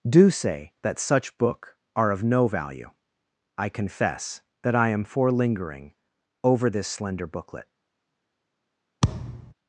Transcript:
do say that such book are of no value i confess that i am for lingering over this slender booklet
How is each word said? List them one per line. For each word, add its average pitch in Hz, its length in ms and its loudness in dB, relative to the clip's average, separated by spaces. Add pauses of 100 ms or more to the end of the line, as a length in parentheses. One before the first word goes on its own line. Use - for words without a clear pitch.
do 175 240 8
say 78 400 -6 (100)
that 101 160 -2
such - 400 -2
book - 380 -2 (200)
are 110 140 2
of 98 140 -2
no 123 240 2
value 71 420 -6 (640)
i 101 140 -4
confess - 720 -6 (220)
that 120 100 0
i 117 160 4
am 104 140 -2
for 127 280 0
lingering 92 640 -4 (500)
over 123 280 2
this 98 160 -4
slender 92 400 -8
booklet 78 380 -12 (2000)